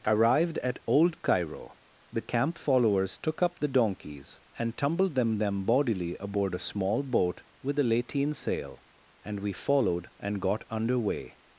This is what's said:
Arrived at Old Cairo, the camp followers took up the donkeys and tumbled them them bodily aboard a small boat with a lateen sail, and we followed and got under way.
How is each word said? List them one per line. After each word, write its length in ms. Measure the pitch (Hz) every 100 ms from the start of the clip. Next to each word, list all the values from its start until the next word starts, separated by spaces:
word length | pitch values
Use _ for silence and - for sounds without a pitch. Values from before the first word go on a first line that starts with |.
Arrived 540 | 107 107 113 135 170 156
at 160 | 127 123 -
Old 340 | 135 175 160
Cairo, 560 | - 98 82 71 60 - _ _ _
the 120 | 117
camp 340 | - 120 143 -
followers 640 | - 131 117 98 95 -
took 240 | - -
up 160 | 175 -
the 80 | 147
donkeys 760 | 131 110 95 78 71 69 - _ -
and 180 | 117
tumbled 380 | - 143 170 190
them 240 | 131 117 107
them 260 | 104 98
bodily 540 | 98 127 135 95 85 85
aboard 380 | 101 101 98
a 140 | 87 -
small 340 | 104 95 117
boat 400 | 143 120 90 - - _
with 160 | 131 143
a 60 |
lateen 500 | 127 117 120 143 143
sail, 480 | 147 - 85 69 67 - _ _ _
and 180 | 104 101
we 120 | 101
followed 560 | 95 - 143 104 87 87 -
and 220 | 101 101
got 240 | 92 107 -
under 280 | 110 113 127
way. 420 | 104 78 64 - _